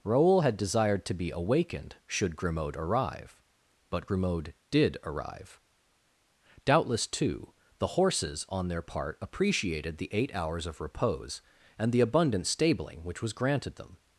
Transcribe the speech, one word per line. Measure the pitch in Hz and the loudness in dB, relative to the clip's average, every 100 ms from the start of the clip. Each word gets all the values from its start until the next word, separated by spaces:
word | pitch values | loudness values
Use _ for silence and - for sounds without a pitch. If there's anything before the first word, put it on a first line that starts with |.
Raoul | 98 123 170 190 | 2 4 6 6
had | 143 101 | 4 2
desired | 101 113 110 101 - | 0 2 4 2 0
to | |
be | 87 85 | -2 -2
awakened | - 87 143 170 80 76 - _ | -2 2 2 2 -6 -10 -18 _
should | - 95 82 | -2 -2 0
Grimaud | 90 80 76 73 | -2 0 -2 -4
arrive, | 80 117 104 - - - _ _ _ _ _ | 0 0 0 -6 -16 -20 _ _ _ _ _
but | 90 | -6
Grimaud | - 95 92 85 78 - _ | 0 0 2 0 -4 -14 _
did | 147 123 - | 4 4 0
arrive. | 82 73 64 - - - _ _ _ _ _ _ _ _ _ - | -6 -6 -8 -12 -18 -20 _ _ _ _ _ _ _ _ _ -4
Doubtless, | - 143 - 117 - | 4 4 4 -2 -2
too, | - 127 65 - _ _ _ | -2 -2 -2 -10 _ _ _
the | 98 | -2
horses | - 190 - 78 73 - | 2 2 2 -4 -8 -6
on | 95 90 | -4 -2
their | 85 | -4
part | - - 71 - | -4 -6 -6 -8
appreciated | - - 202 - 92 78 80 78 | -12 -2 0 0 -2 -4 -6 -6
the | 92 | -4
eight | 104 135 | -2 -2
hours | 95 80 85 82 | -2 -4 -4 -6
of | - | -8
repose | 78 - 120 - - - _ _ - - | -10 -2 -2 -2 -8 -14 _ _ -20 -4
and | 113 | 0
the | 120 | 4
abundant | 117 147 165 101 82 | 4 4 2 0 -2
stabling | - 165 104 76 80 | 0 2 2 -4 -8
which | 85 87 | -10 -6
was | 113 | -6
granted | - 127 143 - - | -2 0 0 -4 -12
them. | - 92 _ | -18 -18 _